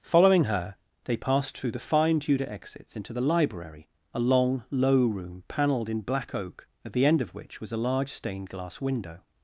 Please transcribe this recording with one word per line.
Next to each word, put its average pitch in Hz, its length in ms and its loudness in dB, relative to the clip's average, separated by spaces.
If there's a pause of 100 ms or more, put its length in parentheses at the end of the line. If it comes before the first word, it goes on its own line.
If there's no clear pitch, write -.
Following 180 420 6
her, 98 320 -2 (260)
they 120 140 -2
passed 135 400 -2
through 123 140 -4
the 120 80 -6
fine 160 400 2
Tudor 135 300 0
exits - 480 -14
into 110 160 -8
the 120 100 -4
library, 113 680 -2 (240)
a 131 60 -4
long, 127 520 4
low 131 340 4
room, 92 440 -4
panelled 135 400 0
in 110 120 -2
black 127 320 -4
oak, 98 340 -8 (180)
at 101 80 -10
the 127 120 2
end 151 160 4
of 104 120 -6
which - 260 -12
was 107 140 -8
a 113 100 -2
large 131 260 -2
stained 98 400 -8
glass 92 300 -10
window. 107 420 -4 (220)